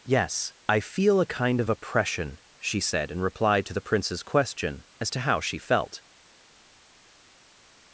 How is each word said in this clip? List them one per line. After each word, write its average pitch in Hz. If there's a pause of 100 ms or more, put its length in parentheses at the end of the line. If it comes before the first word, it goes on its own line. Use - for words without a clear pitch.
"Yes, 120 (140)
I 107
feel 196
a 170
kind 123
of 110
oppression," 95 (200)
she -
said 76
in 85
reply 101
to 92
the 98
prince's 92
question 90 (140)
as 110
to 127
how 120
she -
felt. - (1900)